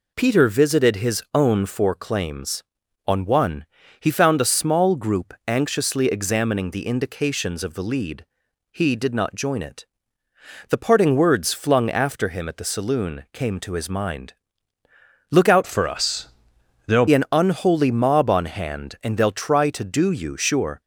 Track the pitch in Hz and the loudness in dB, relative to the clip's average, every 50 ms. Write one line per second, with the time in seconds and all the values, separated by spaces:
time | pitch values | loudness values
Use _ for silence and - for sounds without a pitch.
0 | _ _ _ - 254 254 220 180 135 113 98 123 151 147 151 156 131 120 107 95 | _ _ _ 0 0 2 6 6 4 4 6 4 4 4 4 4 4 4 2 2
1 | 117 120 110 - - _ - 143 147 123 110 101 98 - - - 104 95 90 _ | -2 -2 -2 -4 -6 _ 0 2 2 4 2 2 0 -2 -2 0 0 0 0 _
2 | - - 113 101 90 78 73 69 69 - - - _ _ _ _ _ _ _ _ | -6 -4 -4 -4 -2 -4 -8 -10 -8 -10 -10 -10 _ _ _ _ _ _ _ _
3 | _ - 98 98 92 92 123 151 143 90 76 73 73 _ _ _ _ - - _ | _ -2 -2 -2 0 0 2 2 2 0 -4 -8 -12 _ _ _ _ -20 -20 _
4 | - 156 143 - 180 160 156 147 123 - - - - 156 156 170 180 190 190 139 | -6 -4 2 4 4 4 4 4 2 0 0 0 0 0 2 2 2 2 0 0
5 | 117 107 104 92 92 _ - _ _ - 113 127 143 - - 151 139 - - 135 | 0 0 0 -2 -2 _ -18 _ _ -4 -2 -2 -2 -2 -2 -4 -4 -2 0 0
6 | 131 131 - 101 101 92 113 110 113 113 107 98 92 90 82 98 - 104 120 127 | 0 0 0 -2 -2 -2 0 0 0 0 0 -2 -4 -4 -6 -6 -4 -4 -2 -2
7 | 135 - - - 147 143 135 - - 95 87 80 92 87 78 - 92 107 131 135 | -4 -4 -4 -4 -4 -4 -2 -4 -6 -6 -6 -6 -8 -8 -6 -6 -6 -4 -4 -4
8 | 104 80 71 67 - _ _ _ _ _ _ _ _ _ _ - - 147 123 110 | -4 -6 -10 -12 -16 _ _ _ _ _ _ _ _ _ _ -2 0 0 0 0
9 | 127 135 120 117 98 - - - - 139 139 - 78 71 69 - - _ _ _ | -2 -2 -2 -2 -4 -4 -4 -6 -6 -4 -4 -4 -6 -8 -12 -18 -20 _ _ _
10 | _ _ _ _ _ _ _ _ - - - - - _ - 139 - - 226 214 | _ _ _ _ _ _ _ _ -20 -20 -20 -20 -4 _ -4 -4 2 2 4 4
11 | 190 151 135 131 165 175 143 98 85 - - - - 147 139 131 117 110 - 107 | 6 4 4 4 4 4 4 2 0 -4 -6 -4 0 2 2 2 2 0 0 -2
12 | 131 143 - - 107 92 80 90 82 82 80 - 87 - - 110 98 110 139 127 | -2 -2 -2 -4 -4 -4 -4 -6 -8 -8 -10 -8 -8 -8 -6 -6 -4 -2 -2 -2
13 | 101 85 73 69 - _ - - 135 113 98 87 - 101 90 85 78 85 92 98 | -2 -4 -6 -10 -14 _ -10 -6 -6 -4 -4 -6 -6 -6 -6 -6 -6 -4 -6 -4
14 | 101 95 78 67 64 - _ _ _ _ _ _ _ _ _ _ _ _ _ _ | -4 -4 -6 -8 -12 -16 _ _ _ _ _ _ _ _ _ _ _ _ _ _
15 | _ _ _ _ _ _ - 170 180 - 180 190 - - - 107 87 71 69 - | _ _ _ _ _ _ 2 4 6 6 4 4 2 0 -2 -2 0 -2 -2 -4
16 | - - - - - - _ _ _ _ _ _ _ _ _ _ _ - 107 120 | -4 -4 -4 -8 -10 -16 _ _ _ _ _ _ _ _ _ _ _ 2 2 4
17 | 123 151 147 135 139 _ 143 156 175 190 175 - - 190 170 156 147 131 120 117 | 6 6 4 4 2 _ 2 2 2 2 0 2 2 2 2 4 2 2 2 2
18 | 123 131 143 151 151 113 98 90 85 80 - 104 85 76 73 71 71 69 - _ | 2 4 4 2 4 4 2 0 0 -2 -8 -8 -8 -6 -8 -8 -10 -12 -14 _
19 | - 117 110 98 110 107 101 - - - 147 143 147 151 - - 110 95 90 135 | -6 -4 0 2 2 0 0 -4 -2 0 2 2 2 0 -2 -6 -10 -4 -2 0
20 | 175 196 180 113 80 76 69 - - - 151 135 101 76 73 - _ | 0 0 -2 -4 -6 -8 -6 -4 -2 0 0 0 -2 -2 -6 -8 _